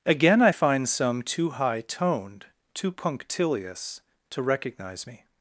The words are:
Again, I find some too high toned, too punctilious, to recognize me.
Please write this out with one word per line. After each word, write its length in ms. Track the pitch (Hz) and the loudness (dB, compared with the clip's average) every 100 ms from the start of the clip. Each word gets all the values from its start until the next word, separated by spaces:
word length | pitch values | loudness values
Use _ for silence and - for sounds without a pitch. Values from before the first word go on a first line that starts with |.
Again, 360 | - 151 160 220 | 2 4 6 8
I 100 | 233 | 6
find 380 | - 151 135 127 | 6 2 2 0
some 340 | - 127 120 | 0 0 0
too 280 | 120 - 165 | -4 -2 -2
high 320 | 127 131 113 | -2 -2 -2
toned, 640 | - - 180 139 98 101 - _ _ | -8 -2 0 0 -6 -16 -20 _ _
too 160 | - 190 | -6 -6
punctilious, 1080 | 185 175 139 - - 170 123 92 90 - - _ _ _ | -4 -6 -6 -8 -2 0 0 -4 -12 -12 -14 _ _ _
to 120 | - | -4
recognize 680 | 131 135 131 - 95 95 - | 0 0 -2 -10 -12 -12 -14
me. 200 | 113 _ _ | -18 _ _